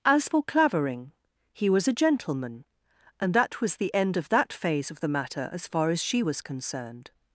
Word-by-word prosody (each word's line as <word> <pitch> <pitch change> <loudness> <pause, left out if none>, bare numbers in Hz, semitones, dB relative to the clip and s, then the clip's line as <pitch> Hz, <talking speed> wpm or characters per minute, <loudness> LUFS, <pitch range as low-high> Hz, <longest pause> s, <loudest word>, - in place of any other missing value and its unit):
As 280 +1 +5
for 310 -1 +2
Clavering, 145 - +1 0.4
he 205 -3 -1
was 190 0 +4
a 265 - +3
gentleman, 145 - 0 0.6
and 190 -2 0
that 245 +1 +3
was 225 -3 +1
the 195 -2 -3
end 195 -1 +1
of 170 -5 -3
that 230 - +3
phase 150 -5 -2
of 160 -1 -15
the 160 - -1
matter 140 -2 -3
as 180 -1 -6
far 160 -1 0
as 170 0 0
she 245 -1 +1
was 155 -11 -1
concerned. 125 -3 -7
170 Hz, 195 wpm, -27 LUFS, 140-230 Hz, 0.6 s, As